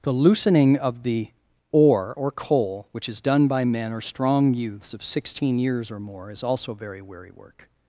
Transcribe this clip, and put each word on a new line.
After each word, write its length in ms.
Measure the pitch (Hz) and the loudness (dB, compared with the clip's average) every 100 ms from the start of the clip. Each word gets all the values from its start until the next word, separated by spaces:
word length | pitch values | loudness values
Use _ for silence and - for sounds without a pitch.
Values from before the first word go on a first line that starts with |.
The 100 | 147 | -2
loosening 640 | 127 156 214 214 165 135 139 | 4 4 4 4 6 6 4
of 260 | 135 120 | 0 -4
the 260 | 123 113 107 _ _ _ _ | -4 -4 -4 _ _ _ _
ore 420 | 156 151 107 95 139 | 4 6 4 -2 -6
or 160 | 135 | -6
coal, 560 | - - 139 101 98 - | -6 0 0 0 -6 -10
which 180 | 117 - | -12 -10
is 100 | 104 | -6
done 280 | 139 143 139 | 0 2 2
by 180 | 131 123 | 2 0
men 260 | 117 113 | -2 -4
or 80 | 113 | -8
strong 540 | - - 131 139 139 | -10 -2 0 4 2
youths 400 | 120 117 101 - | 0 -4 -8 -14
of 100 | 107 | -12
sixteen 540 | - 156 - - 139 123 | -6 -6 -6 -4 -2 0
years 340 | 127 123 113 | -2 -4 -8
or 80 | 104 | -12
more, 300 | 101 98 98 | -12 -14 -14
is 120 | 104 | -8
also 300 | 123 127 - | -4 -4 -6
very 280 | 104 107 98 | -10 -12 -14
weary 300 | 98 87 90 | -16 -18 -20
work. 380 | 92 - _ _ _ | -20 -20 _ _ _